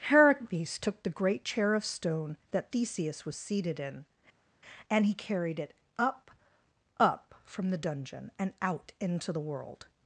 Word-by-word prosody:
Heracles 275 - +7
took 210 -1 -3
the 200 - -1
great 190 +4 0
chair 215 -2 +3
of 215 0 0
stone 160 -6 -2
that 195 - -2
Theseus 215 - -2
was 155 -1 -7
seated 180 -7 -2
in, 140 0 -8 0.8
and 215 -1 +5
he 210 - +5
carried 175 -5 -3
it 145 - -7 0.2
up, 250 +3 0 0.7
up, - - +5 0.2
from 190 -3 -3
the 185 - 0
dungeon 145 -5 -6
and 195 -1 -2
out 185 -5 -2
into 180 -3 -2
the 160 - -3
world. 150 -3 -8
185 Hz, 155 wpm, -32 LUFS, 160-210 Hz, 0.8 s, Heracles